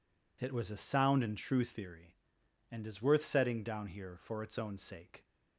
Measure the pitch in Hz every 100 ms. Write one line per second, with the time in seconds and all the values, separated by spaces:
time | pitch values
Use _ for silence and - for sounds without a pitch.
0 | _ _ _ _ 131 127 98 101 - 139
1 | 135 139 113 107 - 131 120 - 95 82
2 | 90 _ _ _ _ _ _ 117 107 101
3 | 127 147 - 143 123 117 107 107 104 95
4 | 95 87 - 110 110 - 107 98 - 87
5 | 85 - _ _ _